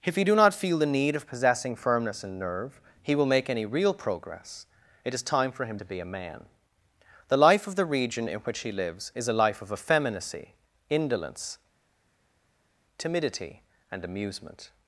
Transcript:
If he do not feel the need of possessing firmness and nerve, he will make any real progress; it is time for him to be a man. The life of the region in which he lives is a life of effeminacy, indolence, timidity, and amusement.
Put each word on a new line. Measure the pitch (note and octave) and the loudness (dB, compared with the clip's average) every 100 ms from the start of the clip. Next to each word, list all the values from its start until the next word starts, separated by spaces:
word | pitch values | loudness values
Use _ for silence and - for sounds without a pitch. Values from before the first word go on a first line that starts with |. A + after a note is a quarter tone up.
If | - | 0
he | F3 | 0
do | G3 | 4
not | G#3+ G#3 | 8 6
feel | G3 F#3 E3 | 6 0 2
the | |
need | D3+ C#3 C#3+ | 4 4 2
of | D3 - | 0 -6
possessing | B2 B2+ B2 B2+ | 2 4 4 -2
firmness | A#2 B2+ A#2 A2+ G2+ | -2 2 2 0 -6
and | G2+ F#2+ | -8 -6
nerve, | F#2 F2+ C3 - - _ | -6 -6 -8 -14 -20 _
he | - | -2
will | D3 C#3 | 2 4
make | C3+ C3 | 2 2
any | A#2+ | -4
real | G#2+ C3+ G3 | -2 0 0
progress; | - A#2 F2 F2 E2+ - - - _ _ _ | 0 -4 -4 -8 -16 -16 -18 -20 _ _ _
it | B2+ | -6
is | B2 | -6
time | - C#3+ C3 | 0 0 0
for | B2 | -2
him | A#2 G#2 | -8 -8
to | |
be | G2 F#2 | -8 -8
a | |
man. | F2+ F#2+ F2+ D#2 - _ _ _ _ _ _ - _ | -8 -8 -10 -12 -18 _ _ _ _ _ _ -20 _
The | C3+ | 6
life | D#3 G3+ G3+ | 8 6 2
of | |
the | F#3+ | -2
region | E3+ C#3 B2 A#2 A2+ | 0 0 -2 -2 -4
in | G2+ | -4
which | A#2+ A#2 | -6 -6
he | A#2 | -6
lives | G2 F2 F2+ - | -4 -4 -6 -12
is | - A#2+ | -6 -2
a | |
life | A2 A2 G#2 | 4 2 2
of | G2 | -8
effeminacy, | G#2 - D#3+ C3+ G2 - - - _ _ _ _ | -8 2 2 2 -4 -8 -12 -14 _ _ _ _
indolence, | D3+ D3+ G#2+ D2 - - - _ _ _ _ _ _ _ _ _ _ _ _ _ - | -2 0 -2 -4 -10 -12 -14 _ _ _ _ _ _ _ _ _ _ _ _ _ -8
timidity, | E3 E3+ D3 - F2 - _ _ _ | -2 0 0 -4 -12 -14 _ _ _
and | G2 | -10
amusement. | F2 G2 G#2 F#2+ D2+ - - _ | -6 -4 -6 -6 -14 -18 -20 _